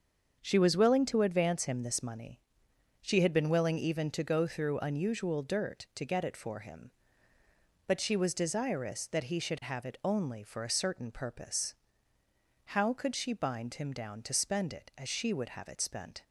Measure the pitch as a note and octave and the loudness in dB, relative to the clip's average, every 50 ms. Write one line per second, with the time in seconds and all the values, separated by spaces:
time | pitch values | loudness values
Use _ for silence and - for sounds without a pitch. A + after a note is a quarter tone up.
0 | _ _ _ _ _ _ _ _ - - - G3 F3+ F3+ D#3 F3 A3 A#3 B3+ C4+ | _ _ _ _ _ _ _ _ -2 2 6 6 6 6 6 6 6 8 8 6
1 | C4+ B3 - A3 G#3 G3 E3+ F3+ E3+ F3 F3 E3+ - - B2+ B2 A#2+ A#2+ - - | 4 4 4 4 4 4 4 4 4 4 2 0 -2 -2 -2 -2 -2 -2 -4 -4
2 | - A#2+ A2+ A2 A2+ - - _ _ _ _ _ _ _ _ _ _ _ _ _ | -4 -6 -8 -10 -12 -14 -16 _ _ _ _ _ _ _ _ _ _ _ _ _
3 | - - G#3+ F#3 E3+ F3+ D3+ D#3+ D3+ D3+ E3 E3 E3 E3 D#3+ D3+ - D#3+ D#3 D#3+ | -2 4 4 6 6 6 6 4 4 6 4 4 4 4 0 0 0 0 0 0
4 | D#3 D3+ - - D#3+ - D#3+ D#3 E3+ E3 - - D#3 D3 D3 - - D3 C#3+ C#3+ | -2 -2 -2 -2 0 2 2 2 2 0 0 -2 -2 0 0 0 -2 -2 -2 0
5 | F3 G#3+ A#3 - - F3+ D#3+ D3 C#3 C3+ F3+ G#3+ F#3+ - - _ - _ _ - | 0 -2 -2 -2 -2 -2 -2 -2 -2 -2 -2 0 0 -2 -6 _ -18 _ _ -8
6 | D3 C3+ F#3 F3+ F3+ C3+ - - - A#2 G#2+ G#2 G#2 G2+ D2+ D#2+ - B2 _ _ | -4 -2 -2 -2 -2 -4 -6 -6 -8 -8 -8 -6 -10 -12 -14 -14 -16 -18 _ _
7 | _ _ _ _ _ _ _ _ _ _ _ _ _ _ _ _ _ - F#3+ - | _ _ _ _ _ _ _ _ _ _ _ _ _ _ _ _ _ 0 0 0
8 | - - G#3+ F#3+ F3+ F3+ - - F3 D#3+ - G#3+ B3+ C4+ G3 C#3 B2 G#2+ - - | 2 0 2 2 2 2 2 0 0 0 0 0 0 0 0 -2 -2 -4 -6 -8
9 | - - - D#3+ C3+ B2 E3+ E3+ - - D#3+ C#3 - - C3+ B2 A#2+ C3 - - | -8 -2 -2 -2 -2 0 -2 -2 -2 -2 -4 -4 -4 -6 -6 -4 -4 -8 -10 -2
10 | - F#3 G#3 G#3+ F3+ C3+ A#2 G#2+ G#2 - - A2+ A2+ A#2 - - - F#3 F3+ - | 0 0 2 2 0 -2 -4 -8 -12 -10 -8 -6 -2 0 0 0 0 0 -2 -4
11 | B2+ A#2 - - C3+ A#2+ - - - - - - - - - _ _ _ _ _ | -8 -8 -6 -6 -6 -6 -6 -10 -10 -6 -4 -4 -4 -4 -8 _ _ _ _ _
12 | _ _ _ _ _ _ _ _ _ _ _ _ _ - - G#3 G3+ A3+ B3+ - | _ _ _ _ _ _ _ _ _ _ _ _ _ -2 0 2 2 2 0 0
13 | - C#4 B3 - - B3+ A#3 - - C3+ B2 A2+ A#2 A#2+ - - D3+ C#3+ B2+ - | -2 -2 -2 -2 -4 -4 -2 0 0 -2 -2 -4 -6 -8 -6 -6 -6 -4 -4 -6
14 | A2+ G#2+ G#2 A2 A2 - C3+ - - _ G3 G3+ G3 D3 A2 D#2 - - _ - | -6 -8 -8 -10 -8 -2 0 0 0 _ 0 0 0 -2 -4 -8 -14 -18 _ -12
15 | C3+ - - - - A#3 G3+ C#3 A#2+ - - F#2+ F#2+ - C2 - - - - A2 | -8 -6 -4 -2 0 0 0 0 -2 -4 -8 -12 -12 -12 -6 -6 -6 -6 -6 -10
16 | F2 - - - - _ | -10 -10 -14 -16 -18 _